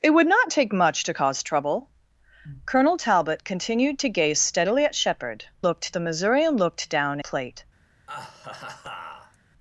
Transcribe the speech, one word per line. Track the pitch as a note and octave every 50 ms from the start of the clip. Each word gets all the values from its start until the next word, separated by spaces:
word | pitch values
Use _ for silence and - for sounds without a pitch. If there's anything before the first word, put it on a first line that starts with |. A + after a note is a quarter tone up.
| -
It | D#4
would | D4+ E4 E4
not | E4 F#4+ A#4 B4 A#4
take | - D#4 C4 G#3 G#3
much | F#3 F3 D#3+ - - -
to | - D#3+
cause | - C#3+ C3+ C3+ - -
trouble." | - D#3+ D3 C#3 D3 D#3+ A3+ C4+ _ _ _ _ _ _ _ _ _ _ _ - D3+ C#3 - -
Colonel | - - C4 C4+ D#4 F4+
Talbot | E4+ - A#3 G3+ F3 G3+ D#3 D#3 - _
continued | - F#3+ F3+ - - A3+ A#3 B3+ D4 C#4+ -
to | - C4+
gaze | G3 F3+ D#3 D3+ D3+ -
steadily | - - - F#3 E3+ F#3+ A#3 C#4 D4
at | D4 -
Shepard, | - - G3 E3 - C3 A#2+ A2 G#2+ - - _ _
looked | - F3 E3 _ - -
the | - F3+
Missourian | E3+ E3 D#3+ D#3 F#3 G#3 B3 C#4+ D#4+ E4 D4
looked | A3 F3+ E3 _ - - _
down | D#3+ D3 C#3+ C#3+ C#3+ C#3+
plate. | C#3+ - - C#3+ B2+ A#2+ - - - - _ _ _ _ _ _ _ - D3+ - - - - - - A#2+ - - C3+ A2 - - - C#3 G#2 F2+ E2+ D#2+ C#2+ B1 B1 _ _ _ _ _ _ _